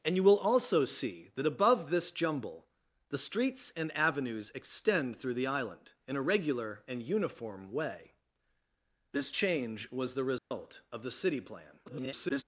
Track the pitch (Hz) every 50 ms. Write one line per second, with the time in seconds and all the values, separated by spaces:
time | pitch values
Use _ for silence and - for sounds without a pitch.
0 | - 156 185 185 190 196 202 202 - 202 240 254 - - 196 160 135 - - -
1 | - 110 87 85 85 - _ 131 139 156 135 - 196 226 254 202 165 139 165 175
2 | 165 - - - 165 160 156 135 110 90 80 82 _ _ _ _ _ _ _ _
3 | _ _ 143 139 - - - 214 254 269 262 - - - - 170 160 156 - 151
4 | 156 165 143 143 131 123 113 110 104 - - 131 - - - - - 214 208 170
5 | 139 123 110 - - 127 120 123 127 131 139 143 123 101 85 - _ - _ _
6 | _ - 135 139 131 156 202 214 165 147 131 120 113 107 104 104 _ - 127 123
7 | 113 127 190 214 185 139 - - 117 110 98 95 95 95 107 143 156 127 95 85
8 | - - _ _ _ _ _ _ _ _ _ _ _ _ _ _ _ _ _ _
9 | _ _ - - - - - - 202 190 175 147 123 113 110 107 - - 123 127
10 | 131 120 - 139 131 131 131 117 _ _ 127 95 85 - - - _ _ - 113
11 | 110 127 - - - 185 151 123 95 - 107 85 78 73 - - _ - 135 139
12 | 131 131 139 - - 175 285 277 -